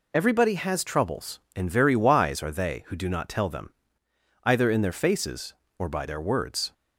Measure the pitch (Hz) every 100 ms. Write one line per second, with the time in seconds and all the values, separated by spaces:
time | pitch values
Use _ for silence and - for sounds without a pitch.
0 | _ 156 208 233 226 180 190 185 - 156
1 | 98 71 - - _ - 92 104 143 120
2 | 113 147 82 69 78 80 90 64 - 85
3 | 92 87 - - 95 76 50 _ _ _
4 | _ _ _ _ 120 123 120 110 98 -
5 | 165 202 - 62 - _ _ _ 87 76
6 | 71 76 85 127 - - - _ _